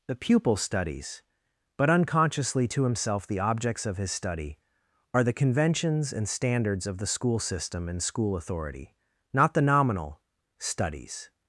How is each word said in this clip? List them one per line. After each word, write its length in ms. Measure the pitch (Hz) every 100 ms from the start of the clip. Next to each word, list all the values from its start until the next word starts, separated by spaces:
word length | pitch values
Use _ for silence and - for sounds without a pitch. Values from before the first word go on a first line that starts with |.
| -
The 80 |
pupil 400 | 127 - 233 127
studies, 680 | 104 - 98 82 67 - - _ _ _ _ _ -
but 120 | 143
unconsciously 760 | 175 175 160 160 - 127 135 120
to 160 | -
himself 440 | 127 117 117 101 -
the 120 | 98
objects 460 | 101 113 120 107 110
of 120 | 95
his 140 | 95
study 460 | - 95 82 73 - _ _ _ _ _
are 100 | 123
the 100 | 120
conventions 800 | 117 135 127 160 160 170 156 139
and 140 | 110 107
standards 580 | - 127 120 107 98 101
of 120 | 95
the 100 | 101
school 320 | - 127 113
system 500 | - 90 - 87 87
and 120 | 87
school 340 | - - 107 92
authority, 600 | - 87 76 67 67 _ _ _ _
not 200 | 131 156
the 80 | -
nominal 600 | 143 143 135 98 76 73 _ _ _ _
"studies." 720 | - - 87 73 60 - - _